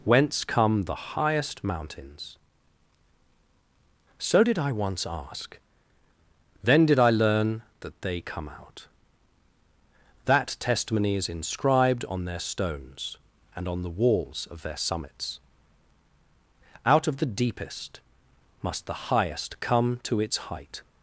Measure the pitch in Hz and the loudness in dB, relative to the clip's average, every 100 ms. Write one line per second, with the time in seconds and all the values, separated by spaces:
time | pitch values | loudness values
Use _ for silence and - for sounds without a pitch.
0 | 104 123 147 - - - 110 107 90 - | 6 6 6 -2 0 4 4 4 0 -6
1 | - - 151 151 143 - 101 82 76 - | -6 -2 0 0 -4 -6 -6 -6 -8 -12
2 | 67 73 - - _ _ _ _ _ _ | -16 -16 -18 -20 _ _ _ _ _ _
3 | _ _ _ _ _ _ _ _ _ _ | _ _ _ _ _ _ _ _ _ _
4 | _ _ - 185 233 196 143 107 101 92 | _ _ 2 4 4 2 0 0 -2 -2
5 | - 82 73 - - - _ _ _ _ | -6 -6 -8 -12 -14 -18 _ _ _ _
6 | _ _ _ _ _ _ 113 147 156 131 | _ _ _ _ _ _ 4 6 8 8
7 | 120 110 110 107 110 110 - _ 80 - | 6 6 4 4 2 -2 -10 _ -14 -8
8 | 95 87 - - 73 69 - - - _ | -4 -4 -6 -10 -10 -12 -18 -20 -20 _
9 | _ _ _ _ _ _ _ _ _ _ | _ _ _ _ _ _ _ _ _ _
10 | _ _ - 139 127 - - 113 - 107 | _ _ 2 2 2 -6 -2 -2 0 0
11 | 104 98 92 85 - - 139 131 127 123 | 2 0 -4 -6 -8 -2 2 4 4 2
12 | - 92 87 85 - - 92 73 65 67 | -4 -6 -4 -6 -8 -4 -4 -4 -10 -12
13 | - - _ _ _ - 87 90 90 85 | -12 -12 _ _ _ -8 -6 -4 -6 2
14 | 123 101 73 - - 85 78 76 - 85 | 4 4 0 -10 -12 -10 -10 -6 -4 -4
15 | 71 - - - _ _ _ _ _ _ | -6 -10 -12 -12 _ _ _ _ _ _
16 | _ _ _ _ _ _ _ - - 151 | _ _ _ _ _ _ _ -4 4 4
17 | 156 139 139 101 123 - 80 - - - | 4 -2 -4 0 -2 -2 -12 -12 -14 -18
18 | _ _ _ _ _ _ 92 - - - | _ _ _ _ _ _ -6 -6 -8 -10
19 | - 123 90 - - - - 123 120 123 | 0 2 2 -4 -10 -10 0 2 2 -2
20 | - 110 107 - - 78 69 - _ _ | -2 -2 -2 -4 -8 -12 -12 -18 _ _